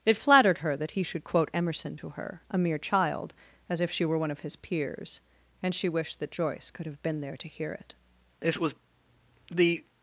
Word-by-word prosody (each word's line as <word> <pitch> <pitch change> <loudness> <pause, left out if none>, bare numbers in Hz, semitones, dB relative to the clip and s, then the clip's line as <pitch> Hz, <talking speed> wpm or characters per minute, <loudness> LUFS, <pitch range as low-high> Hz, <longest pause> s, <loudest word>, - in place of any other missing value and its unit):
It 220 -1 +6
flattered 265 - +8
her 155 -3 0
that 155 +2 -4
he 190 - -1
should 165 -2 -6
quote 165 -3 +2
Emerson 170 -3 -2
to 150 - -11
her, 160 +3 -10
a 195 - -2
mere 170 -4 +2
child, 185 +4 +1 0.4
as 175 -1 -1
if 175 0 +1
she 175 - +1
were 160 0 +1
one 160 -1 -1
of 145 0 -8
his 150 - -5
peers, 150 -7 -5 0.4
and 185 -1 0
she 185 0 +1
wished 165 -2 -3
that 150 - -6
Joyce 160 -5 -3
could 170 - -10
have 150 -2 -11
been 155 -2 -2
there 140 -1 -8
to - - -9
hear 155 0 -6
it. - - -14 0.4
This - - +1
was - - 0 0.8
the 170 -1 +4
165 Hz, 215 wpm, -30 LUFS, 155-180 Hz, 0.8 s, flattered